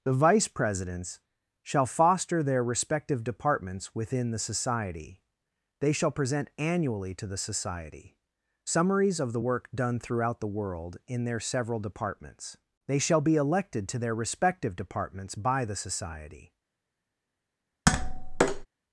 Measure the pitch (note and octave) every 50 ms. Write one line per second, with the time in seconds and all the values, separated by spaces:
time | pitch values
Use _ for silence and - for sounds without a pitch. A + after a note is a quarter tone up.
0 | _ C3+ C3 C3 D3+ E3 G3+ A3 - - _ - B2 G#2+ G2+ F#2 F#2+ F2+ F2+ F2
1 | F2+ - - - _ _ _ _ _ _ _ _ _ - - D3 C3 A#2 - -
2 | E3 E3+ F#3 E3+ - - F3 E3 D3+ C3+ C3 B2+ A#2+ A#2+ A#2+ - - _ D#3 D3+
3 | _ - D3+ A#2+ A2 B2 A2 - - D3 C#3+ - F2 F#2 F#2 F#2+ - - _ A2+
4 | A2+ - C3 B2+ B2 A#2 A2+ G#2+ - - G#2+ - - B2 A#2+ A#2 G#2+ F#2 E2 E2
5 | D2+ - F#2 _ _ _ _ _ _ _ _ _ _ _ _ _ C#3 D3 D3+ -
6 | F3+ D#3 - - C#3+ B2 D3 D3 - - _ - D3 D#3+ F3 F3+ D#3+ C3 A2 G2+
7 | F#2+ F#2+ F#2 - A2+ F#2+ G2 F#2+ - - G2+ - - G#2 F2+ E2+ D#2+ D2+ C#2+ C#2+
8 | - - _ _ _ _ _ _ _ _ _ _ _ - - E3 E3+ F#3+ G3 G3
9 | G3 G3+ F#3 E3 C#3+ A#2+ A2+ A#2+ A#2 B2 B2 A#2 - - - A#2 B2+ A#2+ B2 A#2
10 | - - B2 A#2 A#2 A#2 A#2 _ A2 G#2 G2 G#2+ G#2 G2 F2+ E2 E2 F2 F2 -
11 | _ - B2 A#2+ A#2+ A#2+ A#2+ A2 - - - C3 A#2+ A2 A#2 A2 G2+ G#2 - -
12 | A2 G2+ - _ D2+ C#2 A1+ _ - - - _ _ _ _ _ _ - C3+ C#3+
13 | - - E3+ D#3 C#3+ D#3+ D#3+ D3+ C#3+ C#3+ E3+ G3 F#3+ _ - A#2 G2 - - A#2+
14 | A#2 A#2 A2+ A2 A#2 - - _ F3 F#3 F3+ _ - A#2 F2+ - F#2+ - - A2
15 | F#2 - - F#2+ G2 F#2+ - G#2+ G2+ B2+ C3 C3+ B2 G#2 G2+ - - F#2+ - -
16 | G2 E2 D#2+ D#2 D2+ D2 D2 C#2 - _ _ _ _ _ _ _ _ _ _ _
17 | _ _ _ _ _ _ _ _ _ _ _ _ _ _ _ _ _ - - -
18 | - - - - - - - - - - - - - _ _ _ _ _